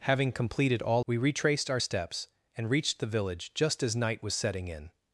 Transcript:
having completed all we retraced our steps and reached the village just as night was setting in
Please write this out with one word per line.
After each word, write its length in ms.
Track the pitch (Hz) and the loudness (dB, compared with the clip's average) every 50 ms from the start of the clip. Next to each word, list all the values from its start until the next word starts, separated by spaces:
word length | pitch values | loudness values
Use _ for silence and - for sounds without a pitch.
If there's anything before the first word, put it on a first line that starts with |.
having 300 | - - 139 131 139 131 | 4 2 2 4 2 0
completed 500 | 113 - 123 110 - - 139 131 123 110 | 0 0 -2 -2 2 2 4 4 4 2
all 240 | - - 117 120 123 | 2 2 2 2 2
we 120 | - 120 117 | 2 0 2
retraced 520 | 123 147 143 - - 156 147 143 - - | 2 2 0 2 2 2 2 2 -2 -2
our 100 | 131 | 0
steps 500 | 123 - - - 98 85 - - - - _ _ _ _ _ _ | -2 0 0 -2 -2 -2 -4 -8 -12 -12 _ _ _ _ _ _
and 120 | - 113 110 | -6 0 2
reached 300 | 131 151 156 - - - | 2 2 2 0 -4 -2
the 60 | 143 | -4
village 480 | 110 107 110 98 95 90 85 - - _ | -2 0 0 0 0 -4 -6 -10 -10 _
just 280 | - 151 156 - - | 0 0 0 2 0
as 140 | 139 117 110 | 0 0 0
night 260 | 120 120 113 113 - | 0 0 0 0 -2
was 120 | - 104 - | -4 -4 -2
setting 340 | - - 107 92 95 90 | 0 -2 -2 -2 -2 -6
in 240 | 90 82 76 76 80 _ _ _ _ | -6 -8 -10 -12 -14 _ _ _ _